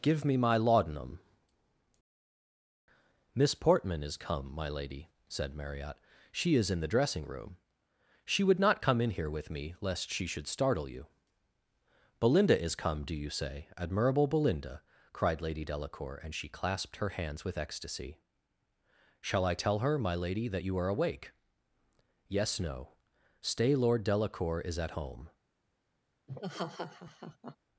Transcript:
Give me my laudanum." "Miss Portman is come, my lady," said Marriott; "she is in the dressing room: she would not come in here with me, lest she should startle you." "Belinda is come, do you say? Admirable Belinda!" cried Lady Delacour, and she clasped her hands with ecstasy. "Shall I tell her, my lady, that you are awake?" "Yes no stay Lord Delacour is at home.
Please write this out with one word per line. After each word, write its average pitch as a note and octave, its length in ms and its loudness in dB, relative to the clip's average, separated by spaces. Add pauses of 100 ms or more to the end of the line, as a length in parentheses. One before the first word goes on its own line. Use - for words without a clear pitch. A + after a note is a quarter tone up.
Give D3+ 240 2
me C#3 100 4
my A#2 220 6
laudanum." D#2+ 600 4 (2250)
"Miss C#3 180 6
Portman F#2+ 480 2
is D2 160 -6
come, C#2 340 -4
my D2+ 160 -4
lady," C#2+ 420 -6 (180)
said C#2 260 -4
Marriott; C#2+ 440 -8 (340)
"she E3+ 240 4
is G2+ 160 4
in F2+ 80 2
the D#2+ 80 0
dressing G#2+ 380 0
room: C2+ 320 -10 (680)
she - 180 0
would F#3 160 6
not G3 220 4
come B2 180 4
in A#2 120 2
here D#2+ 180 -2
with D2+ 220 -6
me, D2+ 280 -6
lest F#2 320 -4
she - 140 -4
should D#2+ 220 -6
startle G2+ 420 0
you." C2 160 -10 (1120)
"Belinda D3+ 400 6
is E2 160 -2
come, D2+ 300 -2
do E2 80 -4
you D2 160 -4
say? C#2+ 380 -6 (100)
Admirable A2+ 480 2
Belinda!" G2+ 560 0 (320)
cried E2 280 0
Lady D#2+ 220 -4
Delacour, D2 560 -8
and D#2+ 140 -10
she - 160 -8
clasped - 460 -4
her G2+ 140 -2
hands D#2 360 -6
with - 120 -4
ecstasy. - 600 -8 (1040)
"Shall F#2+ 240 2
I F2+ 80 2
tell G#2 260 2
her, C#3+ 200 0
my F#2 160 0
lady, F#2 320 -2
that F#2 160 -2
you F#2 160 0
are F2+ 100 0
awake?" C3 460 -2 (960)
"Yes G2 320 -2
no C2+ 320 -6 (500)
stay B2 320 2
Lord A#2+ 300 4
Delacour G2 580 0
is E2 160 -4
at E2 140 -2
home. C#2 380 -8 (2500)